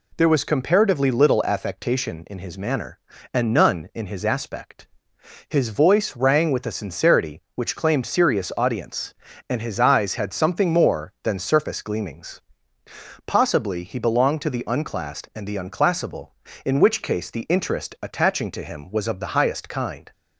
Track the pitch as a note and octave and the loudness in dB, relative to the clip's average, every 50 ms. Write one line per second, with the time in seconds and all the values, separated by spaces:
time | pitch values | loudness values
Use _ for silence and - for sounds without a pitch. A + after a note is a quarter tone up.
0 | _ _ - - E3 D#3+ D#3+ D3 - - D#3 C3+ B2 - E3+ G3 A3 G3 F3+ C#3+ | _ _ 0 2 4 4 4 2 2 0 -2 -2 2 2 4 4 4 4 2 2
1 | C#3 C3+ A#2+ A#2+ C#3+ C#3+ B2 G#2+ - - G#2 G2 - G#2 F#2 _ - A#2+ B2+ C3 | 2 0 4 4 4 6 6 2 2 0 -2 -2 -2 -6 -8 _ -2 -2 -2 -2
2 | - A2+ F2 D#2+ E2+ - G2+ F#2 F2+ F2+ F2 F#2+ G2 A2+ C3+ A#2 D#2+ - - _ | -2 -6 -8 -8 -10 -10 -10 -10 -8 -10 -8 -6 -4 -4 -2 -4 -4 -8 -12 _
3 | _ _ - - - - - B2+ A#2+ A2+ A2+ C#3+ F#3 D3 G2 E2+ D#2 - _ A2+ | _ _ -20 -20 -18 -4 -2 0 0 2 4 4 4 4 2 -2 -6 -10 _ -8
4 | G#2+ F2+ G#2 F2+ G2 G#2 B2 C#3+ - - - E2 - _ - - - _ _ _ | -6 -6 -6 -2 0 0 0 -2 -4 -8 -10 -12 -12 _ -20 -20 -20 _ _ _
5 | _ _ _ _ _ - - - - _ - D3 B2+ A2+ G#2 C#3 D3+ F3+ G3+ G#3+ | _ _ _ _ _ -20 -20 -20 -12 _ 0 0 0 0 2 4 6 6 6 4
6 | G3+ - - A#2+ B2 C3 C#3 D3+ E3+ D#3+ C#3 B2 - A2+ - - G#2+ F#2+ - - | 2 -4 -4 2 2 4 4 4 2 2 0 0 -2 -4 -6 -6 -8 -8 -4 2
7 | - E3 D#3+ A#2+ F2 D#2 D2 - _ _ _ - A#2+ - - - - D#3 D#3+ C3+ | 4 4 4 4 2 -2 -10 -14 _ _ _ -4 -4 -4 -4 -2 0 2 2 2
8 | B2 - - F3+ F3 D#3 A#2 G2 F#2 - - - A#2+ C3 B2 F#2+ C#2+ - - - | 0 -2 0 2 2 4 2 0 -2 -4 -2 0 0 0 0 -2 -6 -8 -10 -10
9 | - - _ _ _ - - - _ _ B2+ A2+ A2+ A#2 G2 G#2 A#2+ C3+ C#3 A#2 | -10 -10 _ _ _ -20 -20 -20 _ _ -4 -4 -2 -6 0 2 4 4 4 4
10 | G#2 G2 - - G#2+ F#2 - - D#3 E3+ F3 F3+ G3 F3 D#3+ E3+ E3 A#2+ F2+ D#2 | 2 0 -2 -4 -4 -4 0 0 0 0 2 0 0 2 4 4 4 4 4 0
11 | D#2 F2 _ _ _ A2+ G2+ F#2 - - D#3 D3+ D3+ - E2+ - - - G#2 A2 | -6 -10 _ _ _ -2 -2 -2 0 2 2 2 2 -2 -8 -8 -6 -4 -4 -4
12 | G#2+ D#2+ C2+ E2 E2+ - - - _ _ - _ _ _ _ _ _ - - - | -4 -6 -8 -12 -16 -18 -18 -18 _ _ -20 _ _ _ _ _ _ -20 -20 -20
13 | - - - - _ - - G#3 B3+ A#3+ - D3+ G#2+ G#2 F#2 F2 F2+ - - B2+ | -18 -20 -20 -16 _ 0 2 2 2 2 0 0 0 -2 -4 -4 -6 -6 -8 -2
14 | A2+ A#2 A2+ A#2+ B2+ C#3 D#3 D3+ - D#3 B2+ A#2+ - - A#2+ C#3+ D#3 - - F#2 | 0 2 4 4 4 2 2 0 -4 -4 -4 -4 -4 -2 -2 -2 -2 -4 -6 -6
15 | D#2 C#2+ D2+ - - _ _ A2 G#2 G2 G#2 G2 F2+ F#2 - - D3+ E3+ F3+ - | -6 -6 -10 -12 -16 _ _ -10 -8 -6 -6 -6 -6 -8 0 2 2 2 2 -2
16 | - F#2 D#2 D2 C#2+ _ _ _ _ - - - - C#3 C3+ C#3 F3 A3+ - - | -6 -8 -8 -12 -12 _ _ _ _ -20 -20 -8 -4 -2 2 4 4 4 4 0
17 | - - A2+ F2 - - - A#2 - - E3+ F#3 - - G2+ D#2+ - - - _ | -2 -2 -2 -2 -2 -6 -8 -8 -2 0 0 0 0 -2 -4 -4 -4 -10 -12 _
18 | - - - - D#3 F#3+ - - A#2+ G2 - F2 D#2+ D#2+ E2+ D2 D2 F2 G2+ G#2+ | -12 -12 -4 0 0 0 0 -2 -6 -6 -6 -8 -8 -8 -10 -12 -10 -4 -4 -2
19 | G2 A2+ G#2 F#2 F#2+ E2+ - C#3 D3 A2+ D2+ - - - - C3+ B2+ G2 D2+ C#2 | -2 -2 -4 -4 -6 -2 0 0 0 0 -2 -6 -12 -8 -6 -6 -6 -6 -6 -10
20 | - - _ _ _ _ _ | -16 -20 _ _ _ _ _